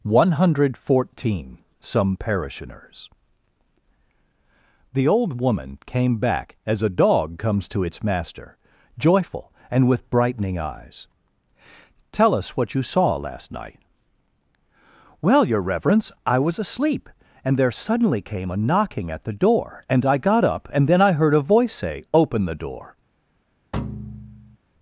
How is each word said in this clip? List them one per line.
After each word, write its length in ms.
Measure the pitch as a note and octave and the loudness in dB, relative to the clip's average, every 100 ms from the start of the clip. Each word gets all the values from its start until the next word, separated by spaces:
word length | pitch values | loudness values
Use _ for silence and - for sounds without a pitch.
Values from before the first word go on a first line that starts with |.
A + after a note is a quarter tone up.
One 280 | G#2 A2+ F3+ | 4 4 4
hundred 460 | D3 F3+ C#3+ C#3+ B2 | 4 2 4 2 0
fourteen 800 | - C3 B2 - A#2+ F#2+ C2+ - _ _ | 0 0 0 -4 -4 -4 -8 -20 _ _
SOME 380 | - A#2+ G2 F#2+ | -2 0 0 0
PARISHIONERS. 880 | - G2 C#2+ - C2 A1+ - - - _ _ _ _ _ _ _ _ _ _ _ _ _ _ _ _ _ _ | -2 -4 -4 -10 -16 -18 -20 -20 -20 _ _ _ _ _ _ _ _ _ _ _ _ _ _ _ _ _ _
The 140 | C3+ C3+ | 0 2
old 320 | A3 A3+ B2 | 2 0 -2
woman 380 | B2+ G2 C2+ C#2 | 0 -2 -4 -16
came 320 | - B2+ B2 A2+ | -6 -2 0 0
back 380 | A#2+ D#2 - _ | 0 -2 -6 _
as 160 | - G#2+ | -4 -2
a 80 | G#2 | -2
dog 480 | F2+ G3+ C#3+ D#2+ E2+ | 2 2 2 -2 -4
comes 300 | A2 G2+ - | -2 -2 -2
to 160 | G#2 | -4
its 180 | F2 - | -4 -4
master, 560 | A2 F2+ E2 - - _ _ _ _ - | -4 -4 -6 -14 -20 _ _ _ _ -2
joyful, 540 | D#3 F#3+ E3+ - - _ _ | 2 2 0 -12 -14 _ _
and 180 | B2+ B2+ | 2 2
with 220 | B2 _ | 2 _
brightening 480 | A#2+ B2 B2 G2 F2 | 0 0 -2 -4 -4
eyes." 480 | D2+ A1 B1 - - _ _ _ _ _ _ - _ _ _ | -6 -10 -18 -20 -20 _ _ _ _ _ _ -20 _ _ _
Tell 220 | - F3 | 2 2
us 240 | A#2+ - - | 2 -2 -4
what 160 | A#2+ | -2
you 80 | C3+ | -2
saw 340 | B2+ - E3 | -2 0 0
last 360 | D2 C#2+ - - | -2 -6 -12 -14
night." 280 | A#1+ A1 _ _ _ _ _ _ _ _ _ _ _ _ _ _ _ | -14 -14 _ _ _ _ _ _ _ _ _ _ _ _ _ _ _
"Well, 240 | E3 C#4+ | 2 4
your 160 | F3 A2 | 4 0
reverence, 500 | F2+ F2 D3 G#3+ - _ | 0 -2 2 2 0 _
I 140 | - B2+ | 0 0
was 180 | D3+ E3+ | 0 -4
asleep, 500 | G3+ - D4+ C#4 - _ _ _ | -8 -4 -2 -4 -8 _ _ _
and 100 | C3+ | -2
there 160 | C3+ B2+ | 2 2
suddenly 520 | - - A#3 A3+ A2 | -2 -4 0 2 0
came 260 | - G#2 F#2 | -4 -8 -6
a 80 | F#2+ | -2
knocking 540 | A2 F#3 G#3+ - E2+ | 0 0 0 -6 -8
at 140 | D#2+ | -8
the 80 | - | -10
door, 520 | G#2 G3 A3+ - - - | 0 2 2 -2 -16 -2
and 160 | C3 | 0
I 140 | C3+ C#3+ | 2 0
got 260 | F#3+ A3+ | 2 2
up, 240 | D#3+ E2 - | 2 -2 -4
and 160 | C#3+ C#3+ | 0 4
then 140 | F3+ | 4
I 80 | G3 | 4
heard 240 | D3+ D#3 | 4 2
a 60 | D3 | 2
voice 340 | C#3 G#3+ B3 | 4 2 2
say, 260 | - E2+ D#2 - | -4 -8 -8 0
'open 340 | D#3+ D#3+ A2+ | 2 2 0
the 100 | F2+ | -2
door. 400 | D#2+ D#2 B1 - _ _ _ _ _ _ _ _ - - - - - - - - - _ _ | -4 -8 -10 -16 _ _ _ _ _ _ _ _ -6 -6 -10 -14 -16 -18 -20 -20 -20 _ _